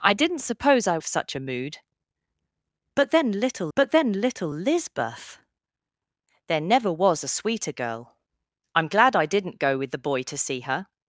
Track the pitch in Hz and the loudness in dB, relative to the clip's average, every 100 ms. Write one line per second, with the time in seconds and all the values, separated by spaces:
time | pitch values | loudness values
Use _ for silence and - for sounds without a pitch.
0 | 196 202 320 339 - 233 277 262 202 165 | 2 2 0 -2 -6 0 4 4 2 -2
1 | - 156 - 139 135 123 135 - _ _ | -2 -4 -4 -8 -6 -6 -6 -12 _ _
2 | _ _ _ _ _ _ _ _ _ - | _ _ _ _ _ _ _ _ _ -2
3 | 277 320 269 196 247 - 160 - 277 311 | 2 2 2 0 -2 -2 -2 0 4 4
4 | 269 196 240 - 170 147 208 339 - - | 2 0 -2 -2 -6 -2 0 -2 -2 -4
5 | 117 117 - - _ _ _ _ _ _ | -4 -6 -18 -20 _ _ _ _ _ _
6 | _ _ _ _ _ 160 160 254 214 160 | _ _ _ _ _ -2 2 2 2 2
7 | 190 156 135 - 214 226 - 131 120 113 | 2 2 -4 -4 -4 -4 -6 -6 -6 -6
8 | 117 _ _ _ _ _ _ 165 156 202 | -10 _ _ _ _ _ _ -2 2 4
9 | 254 208 151 202 185 - 139 135 135 143 | 6 4 2 0 -2 -2 0 0 -2 -4
10 | 147 135 131 143 - 131 127 139 196 _ | -2 -2 -2 -6 -6 -6 -4 -6 -6 _